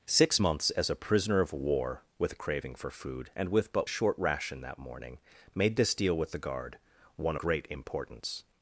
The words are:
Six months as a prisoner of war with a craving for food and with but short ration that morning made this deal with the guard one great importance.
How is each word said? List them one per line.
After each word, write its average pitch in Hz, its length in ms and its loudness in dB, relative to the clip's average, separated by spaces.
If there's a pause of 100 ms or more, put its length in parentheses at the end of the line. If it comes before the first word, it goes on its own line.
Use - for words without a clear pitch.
Six - 340 6
months 82 320 2
as - 180 0
a - 60 0
prisoner 104 460 2
of 85 100 2
war 67 540 -2 (140)
with 85 140 0
a - 100 -14
craving 69 380 -4
for 69 160 -8
food 65 440 -8
and 92 140 -2
with 104 240 2
but - 160 0
short - 320 0
ration 73 440 -2
that 65 160 -10
morning 62 420 -12 (340)
made 107 220 2
this 120 180 4
deal 90 220 2
with 80 160 -2
the 78 60 -6
guard 65 400 -6 (380)
one 78 220 0
great 80 320 0
importance. - 720 -8 (180)